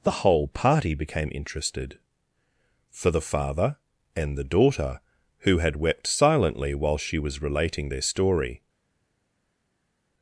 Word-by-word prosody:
The - - +3
whole 75 - +3
party 145 - +2
became 75 0 -4
interested 65 -2 -6 0.9
for - - 0
the - - 0
father 75 - -2 0.4
and 75 -3 -4
the 70 - -4
daughter, 70 - +2 0.4
who 95 -3 +3
had 80 -3 0
wept 80 +2 -1
silently 145 - +3
while 75 +1 0
she 75 - -4
was 75 -2 -5
relating 75 -1 -2
their 65 -1 -6
story. 95 -10 0
75 Hz, 125 wpm, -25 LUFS, 70-85 Hz, 0.9 s, The